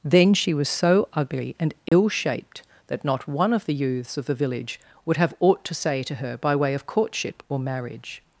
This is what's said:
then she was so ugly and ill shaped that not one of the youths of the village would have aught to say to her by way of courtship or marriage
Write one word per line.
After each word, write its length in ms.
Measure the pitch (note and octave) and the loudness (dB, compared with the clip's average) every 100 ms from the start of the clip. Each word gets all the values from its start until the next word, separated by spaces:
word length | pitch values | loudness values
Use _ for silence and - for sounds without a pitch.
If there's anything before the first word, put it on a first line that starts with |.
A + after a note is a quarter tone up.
then 300 | D3 F3+ F#3 | 6 6 6
she 220 | G3+ - | 4 2
was 120 | D3+ C#3+ | -2 -2
so 420 | - F3 F#3+ - | 0 4 4 2
ugly 420 | D#3 C3+ C3 B2 - | -4 -4 -4 -8 -4
and 160 | D#3 - | -4 -4
ill 240 | - E3+ G#3 | 2 4 4
shaped 540 | - D3+ A#2+ - - _ _ _ | -2 -4 -4 -8 -20 _ _ _
that 180 | C#3 | -4
not 220 | D3 C3 - | -2 -2 -4
one 260 | C#3+ G3 | 0 0
of 140 | A#3 - | 0 -2
the 60 | |
youths 440 | C#3+ C3+ B2+ A#2+ - | -2 -2 -2 -6 -8
of 80 | |
the 100 | C3+ | -4
village 440 | B2+ C#3 B2 A#2+ - _ _ | -2 -2 -2 -8 -14 _ _
would 120 | - D#3 | -4 0
have 180 | E3+ - | 0 4
aught 240 | F3+ F#3 | 4 4
to 100 | - | -2
say 260 | D#3+ D#3+ C3+ | -4 -4 -4
to 120 | B2+ | -6
her 220 | A#2 B2 B2 | -8 -8 -4
by 180 | D3 | 0
way 180 | C#3+ C#3 | 2 0
of 140 | C#3 - | -2 -2
courtship 560 | - A3 - - - - | -2 -2 -4 -8 -10 -6
or 100 | C#3 | -4
marriage 640 | C3 C3 A#2+ A#2 A#2 - _ _ | -4 -6 -8 -12 -16 -18 _ _